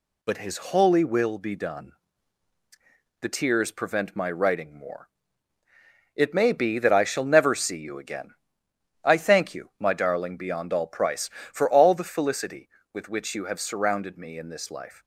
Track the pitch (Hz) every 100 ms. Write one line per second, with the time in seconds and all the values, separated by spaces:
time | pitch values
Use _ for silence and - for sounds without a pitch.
0 | _ _ - 101 104 - - 180 190 170
1 | 156 117 117 107 104 101 90 73 90 _
2 | _ _ _ _ _ _ _ _ _ _
3 | _ _ 117 - 139 117 104 - 107 104
4 | 101 104 90 85 98 87 78 73 69 -
5 | - _ _ _ _ _ _ _ _ _
6 | _ - 143 185 233 - 117 117 117 101
7 | 104 - 135 156 143 117 - 85 76 71
8 | 67 71 67 _ _ _ _ _ _ _
9 | - 160 165 196 - 80 - _ 104 90
10 | 92 87 90 90 92 85 87 87 82 -
11 | 90 78 - - - - 143 139 170 175
12 | 175 - 143 127 101 - - _ _ 104
13 | 95 107 104 107 92 104 - 104 104 101
14 | 95 87 82 82 82 78 - 69 64 -